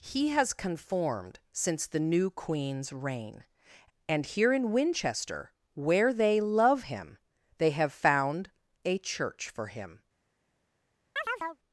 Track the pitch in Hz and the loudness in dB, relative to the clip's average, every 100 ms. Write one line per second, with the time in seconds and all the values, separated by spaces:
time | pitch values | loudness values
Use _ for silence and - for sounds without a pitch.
0 | - 262 294 294 254 - 190 165 - 185 | -4 0 2 2 0 -2 -4 -4 -2 0
1 | 160 110 90 - _ - - 160 - 160 | 0 -2 -8 -16 _ -4 -2 -2 -2 -2
2 | 160 170 190 - - 156 139 135 135 139 | 2 2 2 -2 -4 -4 -4 -6 -8 -8
3 | 135 127 110 104 - _ _ - _ _ | -6 -6 -10 -14 -20 _ _ -20 _ _
4 | - 151 143 - 226 269 233 226 311 339 | -2 -2 -2 2 2 4 2 2 2 0
5 | 143 110 - 76 - _ _ - 147 180 | -2 -4 -6 -8 -10 _ _ -4 2 4
6 | 240 226 214 214 208 214 233 269 - 104 | 4 4 2 4 2 4 6 4 -2 -10
7 | 80 - _ _ _ _ 160 147 151 - | -10 -18 _ _ _ _ 2 2 -2 2
8 | 156 143 139 160 190 _ _ _ 180 190 | 4 4 2 -2 -8 _ _ _ -4 -4
9 | - - 127 - - - 107 113 95 80 | -4 -6 -6 -6 -12 -10 -10 -10 -14 -16
10 | _ _ _ _ _ _ _ _ _ _ | _ _ _ _ _ _ _ _ _ _
11 | _ 554 587 480 330 320 _ | _ -8 -6 -6 -8 -10 _